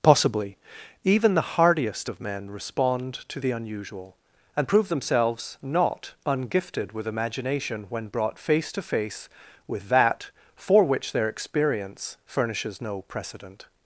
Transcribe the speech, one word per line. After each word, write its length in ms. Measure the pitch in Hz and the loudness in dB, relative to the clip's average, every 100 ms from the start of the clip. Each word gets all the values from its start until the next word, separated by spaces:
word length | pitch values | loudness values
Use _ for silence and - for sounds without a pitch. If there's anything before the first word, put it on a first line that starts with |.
Possibly; 540 | - 143 131 107 101 - - - - _ | 8 8 6 0 -6 -10 -20 -20 -20 _
even 320 | 190 208 214 | 2 4 4
the 60 | 180 | 2
hardiest 680 | - - 170 160 113 95 - | 0 4 4 4 0 -4 -8
of 120 | 95 | -8
men 300 | 107 101 101 | -6 -6 -8
respond 680 | 101 - - 131 127 127 123 - | -12 -6 0 0 0 -4 -10 -12
to 100 | 139 | -4
the 140 | 131 | -4
unusual, 640 | 117 113 104 98 98 95 _ _ _ _ - | -4 -6 -8 -8 -12 -14 _ _ _ _ -4
and 120 | 131 | 4
prove 220 | 208 190 | 2 4
themselves 720 | 156 - 127 117 117 - - | -4 0 2 2 0 -12 -12
not 500 | 135 165 151 - - - | -2 0 0 -2 -14 -8
ungifted 680 | - 135 123 185 - - 101 | -4 -2 0 -2 -2 -6 -4
with 140 | 110 107 | -4 -4
imagination 800 | 107 113 131 127 139 - 110 95 | -4 -4 -4 -4 -4 -4 -8 -6
when 180 | 117 107 | -8 -4
brought 320 | - 107 - | -2 -2 -2
face 340 | - 156 - | 0 0 0
to 100 | - | -10
face 460 | - 113 107 - - - - - - | -2 -2 -2 -8 -16 -20 -20 -20 -8
with 220 | 110 98 | -8 2
that 400 | 127 117 - - _ _ _ | 4 4 2 -10 _ _ _
for 260 | - 202 | 4 6
which 300 | 160 135 - | 6 0 0
their 160 | 127 110 | -2 -2
experience 880 | - - 151 151 110 98 - - - | -4 -4 0 0 0 -6 -10 -16 -16
furnishes 560 | _ - 117 104 110 98 | _ -2 -2 -2 -6 -8
no 220 | 113 101 - | -8 -8 -8
precedent. 580 | 110 - - 95 98 - _ | -10 -8 -14 -18 -20 -20 _